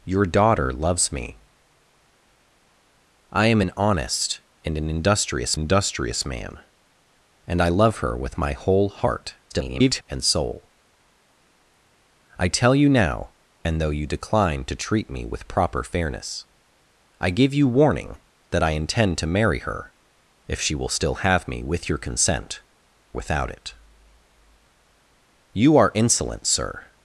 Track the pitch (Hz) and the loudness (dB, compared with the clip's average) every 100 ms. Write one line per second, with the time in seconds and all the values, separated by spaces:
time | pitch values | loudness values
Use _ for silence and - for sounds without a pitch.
0 | - 95 98 101 110 98 65 65 80 87 | -2 0 2 4 4 4 0 0 -2 0
1 | - 71 60 - _ _ _ _ _ _ | -2 -4 -10 -14 _ _ _ _ _ _
2 | _ _ _ _ _ _ _ _ _ _ | _ _ _ _ _ _ _ _ _ _
3 | _ _ _ 95 110 110 92 - 104 92 | _ _ _ 0 4 4 2 0 0 0
4 | 60 - - - _ _ 80 78 78 80 | -2 -4 -4 -8 _ _ -6 -4 -2 0
5 | 90 104 - 65 62 - 78 95 - - | 2 2 0 -4 -4 -4 2 2 0 -4
6 | 62 58 - 62 50 - _ _ _ _ | -6 -4 -6 -8 -10 -16 _ _ _ _
7 | _ _ _ _ - 87 87 90 110 - | _ _ _ _ -4 0 2 4 4 4
8 | 62 60 67 - 71 73 - 95 101 - | -4 -4 -6 -4 -4 -2 0 2 2 0
9 | - - - - _ - 65 64 131 - | -2 -2 -8 -18 _ -6 -4 0 0 0
10 | - 67 - 85 64 - _ _ _ _ | -8 -4 -2 0 -2 -8 _ _ _ _
11 | _ _ _ _ _ _ _ _ _ _ | _ _ _ _ _ _ _ _ _ _
12 | _ _ _ - 90 - 123 139 143 135 | _ _ _ -4 -2 2 4 6 6 6
13 | 85 55 - _ _ _ 82 80 78 73 | 4 -2 -10 _ _ _ -2 0 0 -2
14 | 73 76 - 107 92 71 64 67 - 107 | -4 -6 0 2 2 0 -6 -8 -2 -2
15 | - 65 57 62 - - 87 62 - 90 | -2 -8 -8 -10 -4 -2 0 -2 -4 -4
16 | 80 55 - - - _ _ _ _ _ | -4 -6 -12 -14 -16 _ _ _ _ _
17 | _ _ 92 92 135 143 139 120 151 73 | _ _ -2 2 2 4 2 4 4 2
18 | - - _ _ _ 90 80 76 76 - | -6 -18 _ _ _ 0 0 0 -2 0
19 | 104 80 80 92 110 65 - - - _ | 0 0 -2 0 0 0 -6 -10 -12 _
20 | _ _ _ _ - 78 - 73 65 - | _ _ _ _ -8 -6 -4 -4 -4 -2
21 | 78 64 95 90 - 60 64 87 - 71 | -2 0 2 0 0 -8 -4 -4 -2 -4
22 | - 60 - 67 - - _ _ _ _ | -4 -2 0 -2 -6 -16 _ _ _ _
23 | _ - - 76 64 - - - _ _ | _ -12 -4 -4 -4 -8 -16 -20 _ _
24 | _ _ _ _ _ _ _ _ _ _ | _ _ _ _ _ _ _ _ _ _
25 | _ _ _ _ _ 95 135 147 101 104 | _ _ _ _ _ 2 6 8 6 4
26 | 117 - 62 53 - - 53 50 - _ | 2 2 -2 -6 -4 -4 -4 -10 -18 _